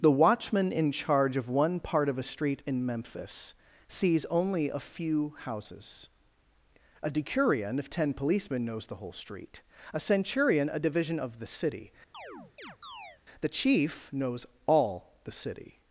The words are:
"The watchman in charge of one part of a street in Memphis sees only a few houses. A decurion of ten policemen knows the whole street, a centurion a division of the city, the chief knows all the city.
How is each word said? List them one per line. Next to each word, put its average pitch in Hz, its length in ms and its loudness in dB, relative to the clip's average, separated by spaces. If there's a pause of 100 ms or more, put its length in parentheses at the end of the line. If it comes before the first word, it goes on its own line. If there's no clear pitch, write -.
"The 156 100 8
watchman 190 600 4
in 156 200 2
charge 135 460 2
of 120 100 -2
one 147 320 2
part 147 300 0
of 127 80 -2
a 131 60 -4
street 139 420 -4
in 127 180 0
Memphis - 680 -8 (340)
sees 165 380 2
only 175 420 2
a 139 120 -4
few 151 640 -2
houses. - 680 -8 (960)
A 156 80 -2
decurion 143 640 2
of 143 100 -4
ten 147 280 0
policemen 139 500 0
knows 113 220 -6
the - 80 -8
whole 92 180 -10
street, - 480 -12 (320)
a 156 60 -4
centurion 196 760 2
a 156 60 -2
division 160 400 0
of 117 220 -6
the 110 60 -8
city, - 460 -6 (1500)
the 160 80 -2
chief 160 640 0
knows 127 360 -4 (180)
all 117 580 2
the - 80 -10
city. - 460 -10 (140)